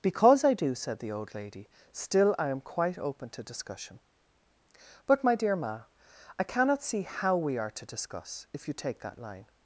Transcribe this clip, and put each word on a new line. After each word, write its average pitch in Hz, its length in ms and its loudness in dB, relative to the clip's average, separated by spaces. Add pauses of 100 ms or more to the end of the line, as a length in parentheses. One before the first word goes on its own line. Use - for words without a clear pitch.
"Because 240 420 8
I 269 100 6
do," 147 200 0
said 117 260 -6
the 110 120 -8
old 107 240 -8
lady. 104 340 -12 (220)
"Still, 202 480 2
I 151 100 0
am 135 120 -2
quite 175 360 -2
open 135 320 -6
to 120 140 -12
discussion." - 560 -12 (1040)
"But, 269 180 4
my 240 120 4
dear 208 200 0
Ma, 117 280 -6 (560)
I 185 40 0
cannot 269 380 0
see 208 220 -4
how 185 340 0
we 147 200 -2
are 107 140 -4
to - 140 -14
discuss, - 680 -10
if - 140 -10
you 147 60 -6
take - 280 -8
that - 180 -10
line." 101 260 -14 (200)